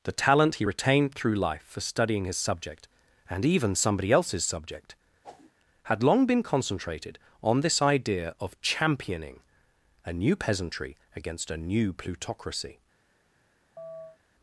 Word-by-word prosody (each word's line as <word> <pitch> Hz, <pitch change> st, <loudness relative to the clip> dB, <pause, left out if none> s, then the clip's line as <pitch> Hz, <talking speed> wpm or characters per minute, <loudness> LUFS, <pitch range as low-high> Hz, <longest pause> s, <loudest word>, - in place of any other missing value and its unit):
The -, -, -4 dB
talent 150 Hz, +4 st, +5 dB
he 105 Hz, -, -2 dB
retained 135 Hz, +7 st, +2 dB
through 115 Hz, -6 st, 0 dB
life 95 Hz, -, -2 dB
for -, -, -11 dB
studying 110 Hz, -5 st, 0 dB
his 90 Hz, -, -4 dB
subject, 90 Hz, -4 st, -4 dB, 0.4 s
and 95 Hz, +10 st, -2 dB
even 160 Hz, -, +2 dB
somebody 100 Hz, 0 st, +2 dB
else's 95 Hz, -, +3 dB
subject, 85 Hz, -2 st, -6 dB, 0.9 s
had 110 Hz, +1 st, -1 dB
long 200 Hz, -, +6 dB
been 250 Hz, -1 st, +3 dB
concentrated 130 Hz, -, -4 dB, 0.2 s
on 115 Hz, +5 st, +3 dB
this 160 Hz, -1 st, +3 dB
idea 110 Hz, -, +1 dB
of -, -, -9 dB
championing 130 Hz, -, -1 dB, 0.6 s
a 85 Hz, -, -8 dB
new 120 Hz, -, +2 dB
peasantry 95 Hz, -, -4 dB, 0.2 s
against 80 Hz, 0 st, -7 dB
a 80 Hz, -, -6 dB
new 95 Hz, +5 st, -1 dB
plutocracy. 90 Hz, +1 st, -8 dB
110 Hz, 130 wpm, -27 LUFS, 90-140 Hz, 0.9 s, long